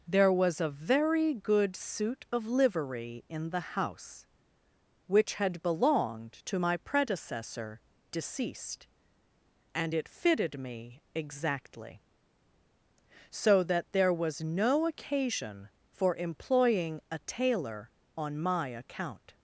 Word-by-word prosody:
There 195 +2 +7
was 180 -3 +3
a 160 -3 +1
very 300 - +3
good 205 -4 +2
suit 220 +6 -4
of 240 -2 -1
livery 145 - +1
in 160 0 -5
the 180 - 0 0.2
house, - - -4 0.8
which 205 +3 +4
had 190 -4 -1
belonged 165 - +1
to 190 - -2
my 175 0 +2
predecessor 120 - -3 0.3
deceased, - - -5 0.9
and 165 0 -1
it 160 -1 -1
fitted 315 - +1
me 120 +1 -10
exactly; 145 -3 -5 1.3
so 200 -3 +5
that 175 -1 -1
there 190 -2 +5
was 165 -2 -2
no 220 - +2
occasion 240 - -3 0.2
for 185 -2 +1
employing 175 - +2
a 160 - -4
tailor 150 - -2 0.3
on 150 -1 -4
my 170 -3 0
account. 120 0 -9
175 Hz, 110 wpm, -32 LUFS, 145-215 Hz, 1.3 s, There